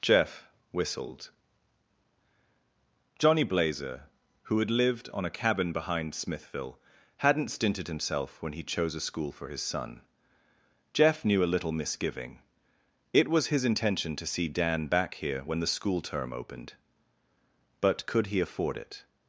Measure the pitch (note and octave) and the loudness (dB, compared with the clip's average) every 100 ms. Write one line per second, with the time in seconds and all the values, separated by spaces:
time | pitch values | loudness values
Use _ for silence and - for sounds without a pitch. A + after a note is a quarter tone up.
0 | - G2+ D#2+ - - _ _ F2 E2+ - | 6 6 6 -4 -20 _ _ -4 -2 -4
1 | B1+ B1+ - _ _ _ _ _ _ _ | -8 -10 -18 _ _ _ _ _ _ _
2 | _ _ _ _ _ _ _ _ _ _ | _ _ _ _ _ _ _ _ _ _
3 | _ _ D#3 D#3+ B2 F#2 D#2+ C#2 C2+ C2 | _ _ 6 6 4 4 2 0 -6 -8
4 | D2 _ _ _ - G#2+ G#2+ A#2 B2 A#2 | -14 _ _ _ -2 0 2 2 2 0
5 | - G#2 F2+ - A#2 F#2+ F2 D#2+ D#2 E2+ | -6 -4 -4 -2 0 2 0 -2 -2 -4
6 | D#2+ - - D#2 - C#2+ C2 - _ _ | -4 -6 -6 -8 -6 -8 -8 -12 _ _
7 | _ _ C#3 D3 D3 - G#2+ G2+ E2 D#2+ | _ _ 0 2 -2 0 0 0 -6 -6
8 | - D2 C#2 - D#2+ D#2+ D#2+ - E2 D2+ | -4 -4 -4 -6 -8 -6 -6 -2 -2 -2
9 | - E2 D2 - C#2+ C#2+ - D2 A#1 A1+ | -6 -4 -6 -6 -10 -8 -6 -6 -6 -12
10 | _ _ _ _ _ _ _ _ _ - | _ _ _ _ _ _ _ _ _ 6
11 | D#3 D3+ A2 G2 F2 F2 E2+ D#2+ D2+ - | 6 6 4 4 6 2 0 -2 -4 -2
12 | - C2 B1 - _ _ _ _ _ _ | -4 -4 -12 -14 _ _ _ _ _ _
13 | _ C#3 D#3 D#3+ - D3 B2 G#2+ A2 F#2+ | _ 2 4 2 2 0 2 2 0 0
14 | - D2+ E2+ - E2 D2 E2 D#2+ D2+ F2+ | -4 -6 -6 -2 -2 0 0 0 0 0
15 | F2+ - D2+ C2+ C#2 D#2+ E2 - G#2 F2+ | 0 -6 -4 -4 -2 -2 -2 -2 -2 -2
16 | - D2+ B1+ B1 B1 B1 A#1 - _ _ | -2 -6 -4 -8 -8 -12 -14 -20 _ _
17 | _ _ _ _ _ _ _ _ G2 E2+ | _ _ _ _ _ _ _ _ 2 2
18 | - A#2 G#2 G2 E2+ - D#2+ A1 - - | 0 0 2 0 0 0 -2 -4 -10 -18
19 | - _ | -20 _